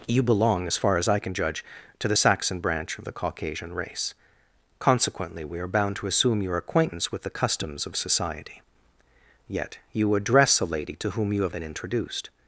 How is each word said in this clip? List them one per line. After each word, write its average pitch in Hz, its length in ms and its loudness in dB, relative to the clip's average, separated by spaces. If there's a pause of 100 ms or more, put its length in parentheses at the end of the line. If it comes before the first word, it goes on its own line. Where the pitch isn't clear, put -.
You 123 160 4
belong, 107 440 4
as 92 100 -2
far 98 200 4
as 85 100 2
I 104 120 4
can 95 140 -4
judge, 80 300 -2 (360)
to - 80 -2
the 104 100 2
Saxon 98 440 2
branch 82 380 -4
of 95 80 -14
the - 60 -6
Caucasian 82 640 -6
race; - 400 -6 (680)
consequently 87 640 0
we 82 160 -6
are 90 80 -4
bound 101 300 0
to 104 100 -6
assume 107 340 2
your 92 140 0
acquaintance 87 560 0
with 92 120 -6
the - 60 -4
customs 82 560 -2
of 87 120 -8
society, - 640 -4 (840)
yet - 340 -6 (120)
you 107 240 2
address 117 460 4
a 98 40 2
lady 78 300 -4
to 101 160 -4
whom 104 220 0
you 101 100 2
have 87 120 -2
been 85 120 -6
introduced. 92 680 -6 (160)